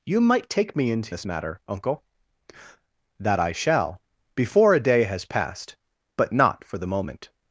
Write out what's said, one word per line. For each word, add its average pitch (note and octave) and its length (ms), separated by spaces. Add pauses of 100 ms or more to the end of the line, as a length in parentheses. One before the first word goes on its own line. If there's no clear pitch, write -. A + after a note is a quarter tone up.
"You G3 160
might A#3+ 300
take G#3+ 260
me C3 140
into A2+ 260
this - 160
matter, D#2+ 420
uncle." G#2 380 (1120)
"That G2 220
I E2+ 100
shall F#2 500 (360)
before G3 380
a D3 60
day A#2+ 240
has F#2+ 200
passed, - 500 (400)
but - 160
not B2 320
for - 160
the F2+ 80
moment. F#2 440 (200)